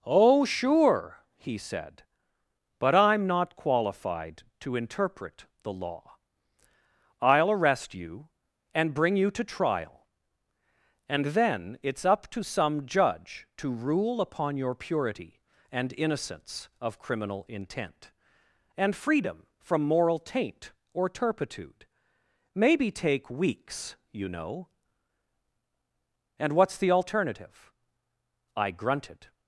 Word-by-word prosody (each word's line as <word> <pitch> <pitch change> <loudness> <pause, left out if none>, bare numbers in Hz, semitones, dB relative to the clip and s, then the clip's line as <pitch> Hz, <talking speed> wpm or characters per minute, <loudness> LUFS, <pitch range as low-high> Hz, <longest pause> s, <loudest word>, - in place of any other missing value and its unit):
"Oh, 255 +8 +7
sure," 290 +6 +3
he - - -8
said. - - -9 0.8
"But - - +4
I'm 205 0 +7
not 180 -1 0
qualified 95 - -2 0.2
to 130 -3 -5
interpret 130 - -5 0.2
the 105 - -7
law. 85 -2 -11 1.0
I'll 145 +9 +6
arrest 150 - +2
you 90 - -13 0.4
and 160 -2 +1
bring 170 +6 +3
you 195 +1 +4
to 240 - -3
trial - - -2 1.2
and 140 0 +1
then 145 - 0
it's 135 +3 -5
up 200 +2 +3
to 230 - -6
some 150 -5 0
judge 190 +9 0
to 140 -5 -4
rule 180 - -1
upon 145 -6 -3
your 130 -2 -3
purity 115 - -5 0.3
and 125 0 -3
innocence 155 -4 -4
of - - -5
criminal 100 -3 -6
intent, 100 -5 -11 0.7
and 195 +1 +1
freedom 305 -3 0
from 160 -4 0
moral 165 +2 +3
taint 245 +8 -6 0.2
or 185 +1 0
turpitude. 225 +2 -5 0.7
Maybe 250 - +4
take 145 -8 -1
weeks, - - -4 0.2
you 100 -2 -7
know." 90 - -9 1.7
"And 150 -1 -1
what's 190 +3 +5
the 190 -2 +2
alternative?" 185 +3 -1 0.8
I 105 -1 0
grunted. 130 +9 -4
155 Hz, 110 wpm, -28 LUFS, 125-195 Hz, 1.7 s, Oh